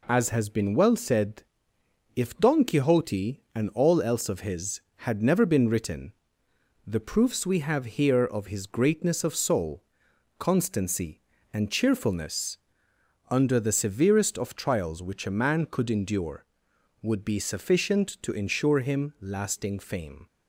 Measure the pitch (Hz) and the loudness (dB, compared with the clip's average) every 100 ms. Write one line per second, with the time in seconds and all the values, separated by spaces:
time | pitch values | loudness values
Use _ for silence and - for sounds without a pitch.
0 | - 123 117 117 104 110 101 110 214 233 | 2 0 2 -2 -2 0 0 4 4 2
1 | - 117 104 - _ _ _ _ _ _ | 2 2 0 -6 _ _ _ _ _ _
2 | _ - 120 - 208 320 - 151 131 170 | _ -4 -4 4 4 6 4 2 4 4
3 | - 98 101 139 _ 113 104 110 151 175 | 2 -2 -4 -6 _ -4 -4 2 4 4
4 | 110 120 - 95 107 87 90 - _ _ | 0 -2 -4 -6 -6 -6 -8 -10 _ _
5 | - 104 117 180 214 151 117 113 - 71 | -4 0 2 4 4 4 4 0 -2 -10
6 | 67 _ _ _ _ _ _ _ - 107 | -12 _ _ _ _ _ _ _ -6 -6
7 | - 208 247 - 185 185 143 151 120 - | 0 2 2 0 -2 -2 0 -4 -4 0
8 | 143 123 123 104 101 101 98 - 135 160 | 2 4 2 -2 -6 -10 -6 0 0 2
9 | 175 165 160 - - 147 80 71 _ _ | -2 0 -2 -2 0 0 0 -8 _ _
10 | _ _ _ _ - 185 - - 92 - | _ _ _ _ 0 0 0 -4 -4 -4
11 | 82 - _ _ _ 107 104 - 254 269 | -6 -10 _ _ _ -4 -2 2 2 2
12 | 117 87 76 - - - _ _ _ _ | 0 -4 -6 -6 -8 -10 _ _ _ _
13 | _ _ _ 127 131 123 107 104 107 98 | _ _ _ 0 4 2 2 0 -2 2
14 | 180 214 202 - 120 - - 117 85 80 | 4 6 2 -4 -8 -6 -2 -2 -2 -6
15 | 90 98 - 101 131 160 160 - 120 107 | -8 -8 -4 -2 0 0 -2 -2 0 0
16 | 95 101 80 71 _ _ _ _ _ _ | 0 -2 -4 -10 _ _ _ _ _ _
17 | 107 107 107 104 - 101 - 180 - 202 | -4 -2 -2 -4 -4 -8 0 0 2 0
18 | 196 - - 107 98 - 147 147 127 139 | 0 -4 -6 -4 -4 0 2 2 0 -2
19 | 143 _ 98 98 101 - 101 98 - 95 | -4 _ -8 -6 -6 -6 -6 -6 -6 -8
20 | 78 69 90 _ | -8 -16 -20 _